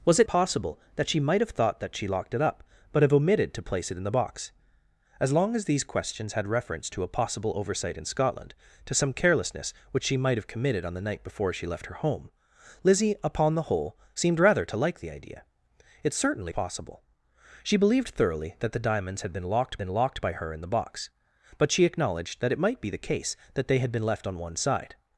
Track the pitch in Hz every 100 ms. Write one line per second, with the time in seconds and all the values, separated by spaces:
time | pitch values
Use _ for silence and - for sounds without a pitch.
0 | - 165 226 180 185 - 82 - _ -
1 | 143 156 143 196 233 - 113 - 95 -
2 | 98 95 - 120 151 - - - _ 151
3 | 143 143 156 202 80 - - 92 - 90
4 | 98 127 110 - - _ _ _ _ _
5 | _ - 135 151 196 233 196 143 - -
6 | - - 107 113 98 117 - 80 - -
7 | 90 - 113 - 107 98 101 95 87 78
8 | 78 - 131 - - - - - - -
9 | 143 - 175 147 - - - - - 131
10 | - 135 131 117 - 113 139 104 87 90
11 | 104 101 - - 98 85 85 85 - -
12 | 156 95 69 _ _ _ - - 180 196
13 | 214 202 151 - 156 160 - 87 76 -
14 | _ - 175 165 190 151 85 107 156 -
15 | 82 71 - - _ _ _ _ - -
16 | 151 - 269 302 85 82 90 - 78 -
17 | _ _ _ _ - - - 208 202 254
18 | 240 - 101 78 78 - 113 127 113 107
19 | 92 92 98 90 90 110 127 - 92 101
20 | 131 - 98 - 82 78 87 110 - -
21 | - _ _ _ _ - 151 - 170 -
22 | 131 85 85 - 123 131 196 254 104 92
23 | - 156 - - - - 131 131 123 117
24 | 110 104 101 90 85 82 139 110 - -
25 | _